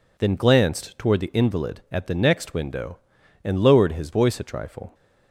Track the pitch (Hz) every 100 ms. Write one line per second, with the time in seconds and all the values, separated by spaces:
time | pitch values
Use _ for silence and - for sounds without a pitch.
0 | _ _ 104 95 117 131 92 - - -
1 | 120 101 90 113 120 90 69 - _ 90
2 | - 87 127 175 - 82 71 65 57 87
3 | _ _ _ _ 98 95 120 135 92 80
4 | 76 107 123 - - 57 - - - _
5 | _ _ _